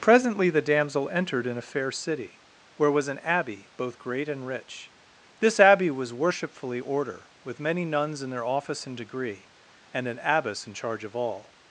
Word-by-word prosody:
Presently 225 -5 +7
the 155 -4 +3
damsel 150 -1 +2
entered 170 -9 -1
in 120 -1 -3
a - - -7
fair 135 +2 -3
city, 155 +4 -5 0.3
where 150 -1 +4
was 145 -1 +2
an 140 -1 -5
Abbey, 165 - -1
both 125 -1 -6
great 130 +4 -4
and 135 -4 -6
rich. 130 -3 -9 0.5
This 225 0 +4
Abbey 195 -3 +10
was 130 -3 -5
worshipfully 145 -3 -2
order, 140 +2 -4
with 125 0 -10
many 165 +4 -1
nuns 150 -2 -2
in 130 - -7
their 125 -2 -4
office 140 +4 -3
and 130 -2 -10
degree, 115 -4 -8 0.4
and 125 -1 -3
an 120 -1 -5
Abbess 150 -9 0
in 105 - -14
charge 110 +1 -6
of 110 +1 -11
all. 120 -2 -5
140 Hz, 185 wpm, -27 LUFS, 125-155 Hz, 0.5 s, Abbey